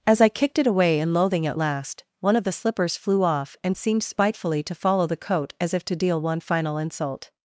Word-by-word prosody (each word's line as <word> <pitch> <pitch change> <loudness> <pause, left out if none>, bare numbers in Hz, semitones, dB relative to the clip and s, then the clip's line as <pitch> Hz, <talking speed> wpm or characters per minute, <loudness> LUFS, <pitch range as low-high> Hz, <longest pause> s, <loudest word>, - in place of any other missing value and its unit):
As 220 0 +6
I 225 -1 +9
kicked 280 +8 -1
it 300 - +4
away 185 -9 +4
in 165 +2 -1
loathing 175 -1 +2
at 155 +1 -3
last, 145 -3 -3 0.2
one 205 +4 +3
of 235 - 0
the 190 - -1
slippers 185 -5 -1
flew 195 -1 +1
off 145 -5 -1
and 185 0 0
seemed 220 0 0
spitefully 200 -9 0
to 180 - -7
follow 190 0 +2
the 165 0 -3
coat 160 -5 -3
as 175 +1 -1
if 180 - -2
to 180 - -2
deal 170 -2 0
one 165 +1 -2
final 160 -3 -1
insult. 155 -3 -6
175 Hz, 235 wpm, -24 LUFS, 160-200 Hz, 0.2 s, I